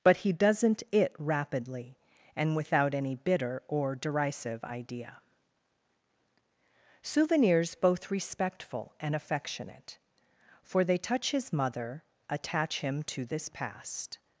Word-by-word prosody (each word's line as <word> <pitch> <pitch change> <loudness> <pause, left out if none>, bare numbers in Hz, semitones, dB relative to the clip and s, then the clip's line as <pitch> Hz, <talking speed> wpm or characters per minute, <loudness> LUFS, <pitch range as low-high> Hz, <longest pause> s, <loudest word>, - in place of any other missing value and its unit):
But 185 0 +9
he 195 +1 +1
doesn't 215 +4 +4
it 205 -2 +5
rapidly 130 -5 -3 0.4
and 155 +1 +1
without 155 -2 +3
any 135 -1 -1
bitter 130 -3 0
or 140 -2 -1
derisive 140 -4 -2
idea. 120 0 -9 1.8
Souvenirs 240 - +4
both 180 +1 +2
respectful 185 -1 -4
and 155 0 -1
affectionate, 150 -1 -6 0.7
for 185 0 +3
they 180 0 +3
touch 240 +8 0
his 275 -6 -1
mother, 130 -1 -2 0.3
attach 155 +2 -1
him 140 +1 -2
to 135 -4 -5
this 155 +4 -5
past. - - -7
155 Hz, 115 wpm, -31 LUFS, 135-185 Hz, 1.8 s, But